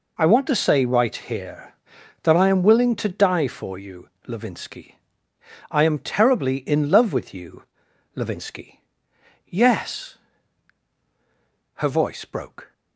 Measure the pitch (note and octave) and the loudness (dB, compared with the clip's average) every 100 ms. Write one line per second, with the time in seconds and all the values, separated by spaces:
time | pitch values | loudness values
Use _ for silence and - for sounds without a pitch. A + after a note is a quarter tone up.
0 | _ - E3 A#3 C4 B3+ - C#3+ B2 B2 | _ 0 4 4 2 -2 2 2 4 2
1 | A#2+ - - A2 F2+ F#2 - _ _ - | 0 -4 -8 -8 -8 -14 -18 _ _ -20
2 | - _ - E3 F#3+ F#3+ F#3 A3+ B3 A#3 | -20 _ 2 4 4 4 4 4 2 0
3 | G3+ - F#3+ F3+ C#3 - G2+ F#2+ G2 F2+ | -4 0 2 2 -2 -4 -10 -8 -10 -14
4 | - _ - A#2 G#2 F2 - F#2 - _ | -18 _ -10 -8 -8 -10 -14 -16 -18 _
5 | _ _ _ _ - - - D#3 D#3+ D3+ | _ _ _ _ -20 -20 -4 2 2 0
6 | - - A#3+ A#3+ C3 C3+ - D3+ C#3+ F#3+ | -4 2 2 4 0 -2 0 0 4 4
7 | A#3 C#3 - F#2 E2+ - _ _ _ _ | 4 -2 -4 -12 -12 -16 _ _ _ _
8 | _ - A2 F#2 - - - _ _ _ | _ -6 -4 -6 -8 -14 -18 _ _ _
9 | _ _ _ _ _ F3 B3 G#3 - - | _ _ _ _ _ 2 2 2 -4 -12
10 | - - _ _ _ _ _ _ _ _ | -14 -20 _ _ _ _ _ _ _ _
11 | _ _ _ _ _ _ _ - D3 D3 | _ _ _ _ _ _ _ -6 -2 0
12 | G#2 - - - D2 - - _ _ | -2 -6 -10 -10 -10 -16 -20 _ _